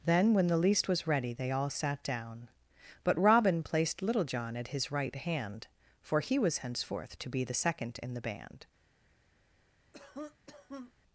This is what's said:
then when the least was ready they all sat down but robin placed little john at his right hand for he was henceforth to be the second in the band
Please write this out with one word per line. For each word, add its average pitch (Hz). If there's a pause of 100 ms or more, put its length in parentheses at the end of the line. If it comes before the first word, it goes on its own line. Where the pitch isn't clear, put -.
then 185
when 190
the 170
least 190
was 180
ready 127
they 127
all 139
sat 143
down 117 (540)
but 170
robin 202
placed -
little 214
john 117
at 120
his -
right 139
hand 123 (340)
for -
he 254
was 196
henceforth -
to -
be 127
the 123
second 127
in 123
the 120
band 107 (2500)